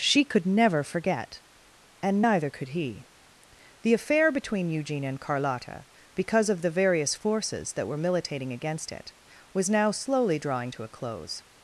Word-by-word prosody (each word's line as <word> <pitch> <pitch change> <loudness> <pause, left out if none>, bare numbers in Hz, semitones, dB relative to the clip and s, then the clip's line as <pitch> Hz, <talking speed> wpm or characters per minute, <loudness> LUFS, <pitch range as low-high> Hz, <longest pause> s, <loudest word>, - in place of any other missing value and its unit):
She 290 0 +7
could 215 -7 +1
never 200 -6 +5
forget, 175 +5 -3 0.6
and 195 +3 +2
neither 195 -11 +4
could 140 -1 -8
he. 135 - -6 0.7
The 230 +1 +5
affair 310 +7 +4
between 220 - -2
Eugene 150 -2 -4
and 135 0 -5
Carlotta, 140 -3 -3 0.3
because 215 +3 +2
of 190 -6 0
the 180 - +1
various 175 -4 +3
forces 215 -1 -2
that - - -4
were 150 - -4
militating 150 -6 -2
against 155 +6 -5
it, - - -14 0.4
was 190 +2 +1
now 215 0 +4
slowly 245 - +1
drawing 125 -4 -3
to 115 - -11
a 110 - -10
close. - - -9
175 Hz, 160 wpm, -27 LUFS, 145-215 Hz, 0.7 s, She